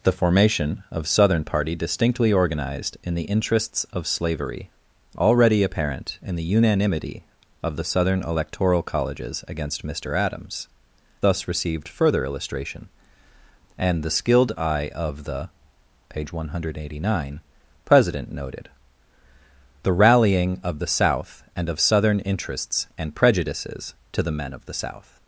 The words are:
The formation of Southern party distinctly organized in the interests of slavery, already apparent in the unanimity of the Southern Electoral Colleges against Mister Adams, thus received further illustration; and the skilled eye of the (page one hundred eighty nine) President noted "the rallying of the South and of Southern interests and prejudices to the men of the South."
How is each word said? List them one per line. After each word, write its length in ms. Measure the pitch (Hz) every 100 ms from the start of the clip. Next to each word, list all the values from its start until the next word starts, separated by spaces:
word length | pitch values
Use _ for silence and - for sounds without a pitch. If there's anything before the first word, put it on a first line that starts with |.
The 80 | 95
formation 720 | 87 87 92 107 - 76 - -
of 160 | 87 78
Southern 360 | - 101 87
party 320 | - 76 76
distinctly 580 | 82 82 - 117 120 113
organized 640 | 98 87 76 69 69 - -
in 100 | 87
the 160 | 85 82
interests 560 | 104 - 110 - - -
of 140 | 90 82
slavery, 640 | - 85 80 67 58 - _ _ _ _
already 460 | 82 92 120 117 107
apparent 560 | 95 - 73 69 - -
in 100 | -
the 220 | 85 82 107
unanimity 640 | 113 101 101 80 78 - - _ _ _
of 160 | 82 78
the 60 |
Southern 400 | 82 92 90 95
Electoral 580 | 80 82 78 - 92 90
Colleges 600 | - 78 69 69 60 - -
against 360 | 78 73 -
Mister 320 | 76 76 73
Adams, 520 | 80 101 - - - - _ _ _ _ _
thus 280 | 101 90 -
received 400 | 90 85 80 -
further 380 | - 160 95
illustration; 640 | 67 69 - 69 69 - 58 _ _ _ _ - - _ _ -
and 240 | 90 85
the 160 | 78 -
skilled 360 | - 120 127 -
eye 320 | 80 76 73
of 300 | - 80 73
the 240 | 73 67 76 _ _ _ _ _ _
(page 240 | 78 73
one 140 | 82 78
hundred 320 | 85 80 78
eighty 340 | 76 71 95
nine) 280 | 98 69 73 _ _ _ _
President 460 | - 143 95 71 65
noted 380 | 71 67 - - _ _ _ _ _ _ - _ _ _ _
"the 80 | 98
rallying 680 | 90 107 123 110 92 90 92
of 160 | 90 76
the 80 | 82
South 560 | - 90 67 - - - -
and 120 | 85
of 120 | 78
Southern 400 | - 107 107 101
interests 680 | 98 98 - 67 - - - -
and 200 | 78 -
prejudices 760 | 123 95 76 - - - - - _
to 100 | -
the 140 | 82 76
men 160 | 69
of 120 | 65
the 80 | -
South." 400 | - - 52 - _